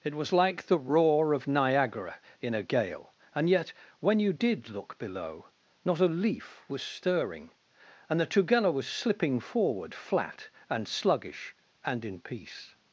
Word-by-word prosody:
It 150 Hz, -1 st, -4 dB
was 150 Hz, +3 st, -4 dB
like 180 Hz, 0 st, +4 dB
the 185 Hz, -3 st, +3 dB
roar 155 Hz, +2 st, +4 dB
of 140 Hz, -1 st, -2 dB
Niagara 135 Hz, -3 st, +1 dB, 0.2 s
in 120 Hz, -2 st, -3 dB
a 105 Hz, -2 st, -1 dB
gale, -, -, -2 dB, 0.2 s
and 150 Hz, +4 st, +2 dB
yet 185 Hz, -3 st, +3 dB, 0.3 s
when 205 Hz, +7 st, +4 dB
you 205 Hz, -2 st, +2 dB
did 190 Hz, -, 0 dB
look 100 Hz, -2 st, -10 dB
below, -, -, -8 dB, 0.4 s
not 180 Hz, -2 st, +1 dB
a 185 Hz, -, +7 dB
leaf 180 Hz, +6 st, -3 dB
was 135 Hz, -1 st, -5 dB
stirring, 180 Hz, -2 st, -2 dB, 0.6 s
and 160 Hz, +1 st, +1 dB
the 165 Hz, -, +2 dB
Tugela 200 Hz, -2 st, +4 dB
was 135 Hz, -, -3 dB
slipping 175 Hz, -, 0 dB
forward, -, -, -1 dB
flat -, -, -3 dB, 0.2 s
and -, -, -2 dB
sluggish, -, -, -1 dB, 0.3 s
and 120 Hz, -2 st, -3 dB
in 95 Hz, -5 st, -8 dB
peace. -, -, -12 dB
160 Hz, 160 wpm, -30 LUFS, 135-185 Hz, 0.6 s, a